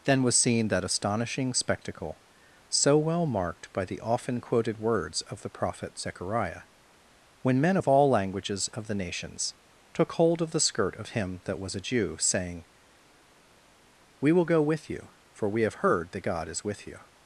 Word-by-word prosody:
Then 135 Hz, -1 st, +4 dB
was 120 Hz, -2 st, +4 dB
seen 115 Hz, -3 st, +5 dB
that 90 Hz, -2 st, +1 dB
astonishing 120 Hz, +7 st, -1 dB
spectacle, -, -, -3 dB, 0.4 s
so 145 Hz, +1 st, +6 dB
well 165 Hz, +2 st, +1 dB
marked 95 Hz, -, -4 dB
by -, -, -3 dB
the -, -, -9 dB
often 120 Hz, +2 st, -2 dB
quoted 115 Hz, -3 st, -1 dB
words 110 Hz, +1 st, -1 dB
of -, -, -14 dB
the -, -, -8 dB
prophet -, -, -6 dB
Zechariah, 100 Hz, -1 st, -5 dB, 0.8 s
when 130 Hz, 0 st, +3 dB
men 185 Hz, +5 st, +4 dB
of 165 Hz, -5 st, 0 dB
all 140 Hz, +1 st, +7 dB
languages 100 Hz, -3 st, 0 dB
of 110 Hz, -3 st, -11 dB
the 110 Hz, -, -4 dB
nations 90 Hz, -2 st, -4 dB, 0.4 s
took 165 Hz, -, +1 dB
hold 170 Hz, 0 st, +3 dB
of 165 Hz, -1 st, -2 dB
the 160 Hz, -, 0 dB
skirt -, -, +2 dB
of 110 Hz, -, -11 dB
him 90 Hz, -6 st, -5 dB
that 100 Hz, -1 st, -5 dB
was 95 Hz, 0 st, -7 dB
a 100 Hz, -, -6 dB
Jew, 110 Hz, +4 st, -1 dB
saying: 90 Hz, -3 st, +1 dB, 1.5 s
"We 150 Hz, +4 st, +5 dB
will 180 Hz, -1 st, +6 dB
go 165 Hz, -2 st, +4 dB
with 155 Hz, +1 st, -1 dB
you, -, -, -10 dB, 0.2 s
for 110 Hz, -, -3 dB
we 115 Hz, +3 st, -1 dB
have 105 Hz, -, +1 dB
heard -, -, +1 dB
that -, -, -9 dB
God 80 Hz, -1 st, -3 dB
is 80 Hz, -, -6 dB
with 105 Hz, -1 st, -7 dB
you." -, -, -15 dB
115 Hz, 180 wpm, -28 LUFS, 100-140 Hz, 1.5 s, all